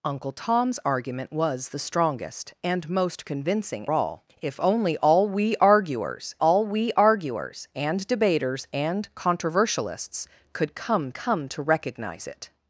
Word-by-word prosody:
Uncle 140 Hz, -2 st, -4 dB
Tom's 240 Hz, -, 0 dB
argument 130 Hz, 0 st, -3 dB
was 155 Hz, -5 st, -2 dB
the 145 Hz, -, -8 dB
strongest 155 Hz, -3 st, -2 dB
and 175 Hz, -2 st, -2 dB
most 180 Hz, -1 st, -1 dB
convincing 175 Hz, +9 st, -3 dB
all; 155 Hz, 0 st, -1 dB, 0.2 s
if 145 Hz, -4 st, -6 dB
only 185 Hz, -4 st, +2 dB
all 165 Hz, +7 st, +6 dB
we 210 Hz, +2 st, 0 dB
arguers 190 Hz, -, +3 dB
all 175 Hz, +7 st, +5 dB
we 220 Hz, +2 st, -1 dB
arguers, 200 Hz, -, +2 dB
and 160 Hz, +8 st, -2 dB
debaters, 155 Hz, -, +1 dB
and 165 Hz, +9 st, -2 dB
controversialists 175 Hz, +4 st, -1 dB, 0.3 s
could -, -, -2 dB
come 190 Hz, -, -1 dB
come 185 Hz, -, -2 dB
to 145 Hz, +2 st, -7 dB
recognize 155 Hz, -5 st, -2 dB
it. -, -, -12 dB
170 Hz, 130 wpm, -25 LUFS, 145-205 Hz, 0.3 s, all